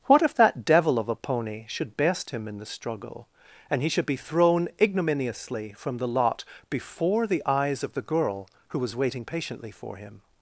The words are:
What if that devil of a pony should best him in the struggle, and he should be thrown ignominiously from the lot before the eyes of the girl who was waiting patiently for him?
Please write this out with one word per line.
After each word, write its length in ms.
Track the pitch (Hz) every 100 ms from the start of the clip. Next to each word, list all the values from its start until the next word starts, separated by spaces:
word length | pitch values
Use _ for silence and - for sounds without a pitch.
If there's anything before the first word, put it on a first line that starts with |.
| -
What 140 | 294
if 140 | 320
that 300 | - 165 -
devil 320 | 107 160 160 120
of 100 | 107
a 60 |
pony 500 | 113 - 123 110 107 110
should 280 | - 123
best 360 | - 151 180 -
him 160 | 123 107
in 100 | 104
the 80 |
struggle, 640 | 107 - 123 107 - - - _ - - -
and 120 | 139
he 80 | 156
should 160 | -
be 120 | 147 135
thrown 500 | - 160 170 170 175 -
ignominiously 960 | 208 190 165 143 127 - - 120 107 104
from 220 | 143 123
the 100 | 123
lot 360 | 120 120 113 - - _
before 580 | 123 - - 170 214 220
the 160 | 170 -
eyes 380 | 139 139 139
of 100 | 127
the 80 | -
girl 480 | 110 160 131 98 95 _ _
who 100 | 151
was 160 | 123 117
waiting 300 | 135 123
patiently 480 | 110 165 - 117 110
for 260 | - 110 98
him? 240 | 104 101 _ _